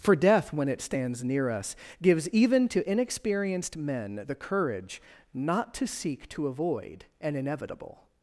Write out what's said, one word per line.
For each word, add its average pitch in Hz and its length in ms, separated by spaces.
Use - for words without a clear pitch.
For 202 140
death, 180 360
when 147 160
it 131 140
stands 123 420
near 131 280
us, 101 240
gives 165 280
even 247 400
to - 200
inexperienced 202 880
men 110 480
the 139 100
courage 120 680
not 165 420
to 262 120
seek - 420
to 151 180
avoid 135 580
an 147 160
inevitable. - 720